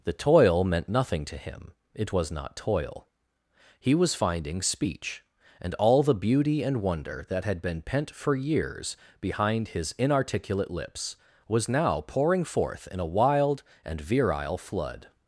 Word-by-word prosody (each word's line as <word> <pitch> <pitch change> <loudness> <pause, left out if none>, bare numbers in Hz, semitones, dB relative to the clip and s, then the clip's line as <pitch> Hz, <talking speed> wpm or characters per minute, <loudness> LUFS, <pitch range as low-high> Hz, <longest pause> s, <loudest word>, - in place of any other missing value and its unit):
The - - -3
toil 85 +2 +7
meant 85 -3 -1
nothing 125 - 0
to - - -10
him. - - -14 0.2
It - - -5
was - - 0
not - - -9
toil. - - -3 0.7
He 130 - +3
was 175 +1 +4
finding 85 +1 -2
speech, 95 - -2 0.4
and 90 +1 -6
all 120 +8 +6
the 145 -1 +4
beauty 145 +7 +2
and 130 -2 -1
wonder 85 -8 -4
that 95 0 -2
had 95 -5 -3
been 85 -2 -4
pent 140 - -2
for 145 -1 -1
years 140 +4 -2 0.2
behind 105 0 -1
his 80 -2 -4
inarticulate 115 -7 0
lips - - -6 0.3
was 110 0 +1
now 140 +7 +1
pouring 170 +6 +1
forth - - -3
in 95 - -8
a 90 - -2
wild 140 - +3 0.2
and 80 +1 -8
virile 75 -1 0
flood. - - -7
110 Hz, 155 wpm, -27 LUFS, 90-140 Hz, 0.7 s, toil